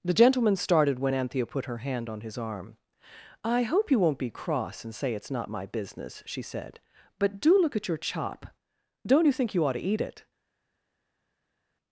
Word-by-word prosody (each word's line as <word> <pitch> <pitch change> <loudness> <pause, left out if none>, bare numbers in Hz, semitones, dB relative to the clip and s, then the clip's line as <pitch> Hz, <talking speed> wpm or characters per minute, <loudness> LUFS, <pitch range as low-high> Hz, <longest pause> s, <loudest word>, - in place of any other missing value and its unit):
The 180 0 0
gentleman 235 -3 +7
started 155 -7 +3
when 135 +1 0
Anthea 130 -1 -1
put 135 +1 -5
her 120 -3 -5
hand 120 -1 -4
on 110 -1 -7
his 110 0 -9
arm. 110 -1 -7 0.6
"I 240 +2 +2
hope 360 - +1
you 260 - +6
won't 160 -7 +3
be 125 -3 -4
cross - - -4
and 115 -1 -9
say 130 -2 -2
it's 105 -1 -7
not 120 -6 -4
my 95 -3 -6
business," 105 -4 -8
she - - -6
said, - - -9 0.4
"but 200 0 0
do 365 +6 +7
look 315 -8 +1
at 215 -2 -3
your 165 - 0
chop! 155 - -5 0.6
Don't 305 +5 +6
you 290 - +6
think 245 -6 -2
you 165 -3 +3
ought 135 - +1
to 125 - -5
eat 215 +2 +1
it? - - -10
145 Hz, 195 wpm, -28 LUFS, -, 0.6 s, gentleman